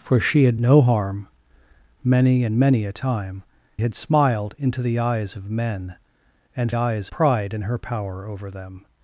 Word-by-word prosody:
For 125 Hz, -, +2 dB
she 145 Hz, +5 st, +4 dB
had 120 Hz, -3 st, +3 dB
no 135 Hz, +5 st, +7 dB
harm. 100 Hz, -5 st, 0 dB, 0.8 s
Many 125 Hz, 0 st, +4 dB
and 110 Hz, 0 st, -1 dB
many 130 Hz, -4 st, +4 dB
a 100 Hz, -, -6 dB
time 100 Hz, -6 st, -5 dB, 0.4 s
had 115 Hz, -1 st, -2 dB
smiled 125 Hz, -9 st, +1 dB
into 130 Hz, -3 st, -2 dB
the 120 Hz, -1 st, -1 dB
eyes 115 Hz, -4 st, -2 dB
of 100 Hz, -1 st, -12 dB
men 105 Hz, -5 st, -5 dB, 0.6 s
and 120 Hz, -2 st, -2 dB
eyes 115 Hz, -5 st, -2 dB
pride 125 Hz, -, 0 dB
in 105 Hz, -, -5 dB
her 120 Hz, +4 st, -4 dB
power 100 Hz, -5 st, -8 dB
over 100 Hz, -2 st, -10 dB
them. 95 Hz, 0 st, -15 dB
115 Hz, 165 wpm, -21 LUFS, 100-125 Hz, 0.8 s, no